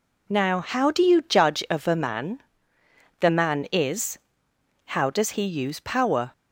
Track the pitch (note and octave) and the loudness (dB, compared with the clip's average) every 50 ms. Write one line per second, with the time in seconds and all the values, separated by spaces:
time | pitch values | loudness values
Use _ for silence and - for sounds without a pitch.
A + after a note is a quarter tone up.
0 | _ _ _ _ _ _ G3+ G#3 G3 F#3 F#3 F3+ E3 - - B3+ C4 D4 D4+ - | _ _ _ _ _ _ -2 0 0 0 -2 -2 -4 -4 -2 0 0 0 2 4
1 | F4+ F4+ F4 E4+ - _ - G3+ E3 D3+ D3+ - - - E3 D3+ - F3 E3+ E3 | 4 6 4 4 2 _ 4 4 4 4 2 -2 -4 -4 -4 -2 0 0 0 0
2 | D3 B2 G#2+ A2 C3 F3 A#3 C#4 _ _ _ _ _ _ _ _ _ _ _ _ | -2 -4 -4 -4 -6 -6 -8 -10 _ _ _ _ _ _ _ _ _ _ _ _
3 | _ _ _ _ - E3+ E3 E3+ E3+ D#3+ D3 C#3+ C#3 - - F#3 D3 C3 D#3+ A3+ | _ _ _ _ 2 2 4 2 0 0 -2 -4 -4 -2 -2 -2 0 -2 -4 -6
4 | - - - - _ _ _ _ _ _ _ _ _ _ _ _ _ - - F3 | -6 -8 -8 -12 _ _ _ _ _ _ _ _ _ _ _ _ _ -8 -2 -2
5 | C#3+ C3+ - G#3 A3 - - - G3+ G3 F3 D3 B2+ C3+ D3+ - _ - - B3+ | -2 0 0 -2 -2 -2 -2 -4 -4 -4 -4 -4 -6 -6 -8 -10 _ -4 -2 -2
6 | B3+ A3 D#3 A#2+ A#2+ B2 _ _ _ _ | 0 0 0 -2 -2 -4 _ _ _ _